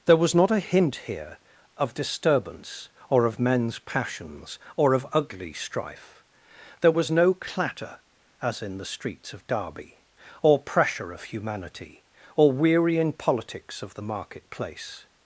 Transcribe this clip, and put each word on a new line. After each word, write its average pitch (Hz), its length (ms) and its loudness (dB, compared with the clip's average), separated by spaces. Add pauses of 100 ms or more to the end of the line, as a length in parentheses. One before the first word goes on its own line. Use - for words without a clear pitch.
There 165 120 8
was 160 160 2
not 175 160 6
a 220 100 2
hint 175 360 2 (100)
here 78 320 -10 (400)
of 135 160 -2
disturbance, - 960 -2 (200)
or 123 160 6
of 113 140 -2
men's 123 400 2
passions, - 800 -8 (180)
or 139 180 4
of 131 200 0
ugly 92 400 -4
strife: - 720 -10 (580)
there 165 100 8
was 156 200 0
no 175 240 4
clatter, - 640 -8 (420)
as 117 220 -4
in 95 160 -8
the 90 60 -10
streets - 460 -10
of - 140 -18
Derby, 90 600 -8 (360)
or 147 220 6
pressure 117 480 0
of 87 140 -12
humanity, 101 800 -10 (300)
or 151 160 8
wearying 165 640 2
politics - 680 -4
of 101 100 -14
the - 80 -10
market 104 480 -10
place. - 560 -12 (200)